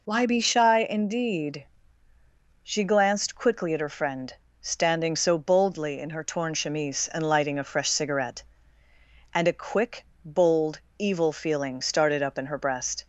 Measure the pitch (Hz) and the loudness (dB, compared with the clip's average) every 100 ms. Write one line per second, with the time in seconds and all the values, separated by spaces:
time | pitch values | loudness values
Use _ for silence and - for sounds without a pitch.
0 | - 220 247 240 226 240 226 226 - 214 | -2 0 2 2 2 6 6 6 2 0
1 | 208 240 240 180 147 143 - _ _ _ | 0 0 -2 -2 -4 -8 -16 _ _ _
2 | _ _ _ _ _ _ - 214 196 208 | _ _ _ _ _ _ -6 -4 2 4
3 | 196 202 - - 247 226 175 156 147 - | 4 2 -4 0 0 0 -2 -2 -4 -4
4 | 147 131 131 - _ _ - - 170 165 | -4 -4 -10 -14 _ _ -10 0 2 2
5 | 165 156 - 170 147 185 196 170 151 135 | 0 0 0 0 4 4 4 0 -6 -6
6 | 147 160 156 175 165 156 156 151 147 135 | -8 -8 -6 -4 -4 -4 -4 -4 -4 -4
7 | - 170 156 151 147 143 135 151 135 - | -6 -2 2 2 2 -4 -4 -4 -2 -2
8 | 147 139 123 - - _ _ _ _ _ | -2 -2 -4 -8 -20 _ _ _ _ _
9 | _ - - 170 170 160 - 196 240 - | _ -20 -4 0 0 0 -4 -2 -2 -6
10 | _ _ 160 147 175 160 156 151 _ _ | _ _ -6 2 4 4 2 -4 _ _
11 | 208 180 160 147 160 147 139 127 - - | -4 0 0 -2 -4 -2 -4 -6 -2 2
12 | 151 147 139 - 135 139 139 127 - - | 2 2 -2 -4 -8 -4 -4 -4 -6 -8